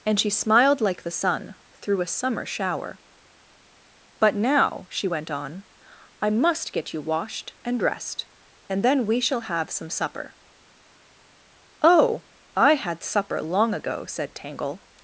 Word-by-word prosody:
And 215 -1 +2
she 210 - +4
smiled 230 +6 +5
like 195 -4 0
the 170 - -5
sun 185 +3 -1 0.2
through 200 -2 -2
a 180 - -2
summer 250 +6 -2
shower," - - -4 1.2
But 215 -1 +5
now," 245 -2 +2
she 195 - -2
went 160 -3 -4
on," 145 +6 -6 0.6
I 210 - +2
must 320 +9 +1
get - - -4
you 155 -2 -6
washed 160 +7 -4
and 245 0 -2
dressed, - - -2 0.4
and 195 0 -2
then 255 0 +4
we 225 +3 +2
shall 250 0 +1
have 170 -7 -3
some 160 - -5
supper."" - - -4 1.4
Oh! 405 +9 +6 0.3
I 300 +2 +7
had 170 - -5
supper 200 -1 -1
long 205 +7 +1
ago," - - -5
said - - -6
Tangle. - - -8
210 Hz, 150 wpm, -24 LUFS, 175-245 Hz, 1.4 s, I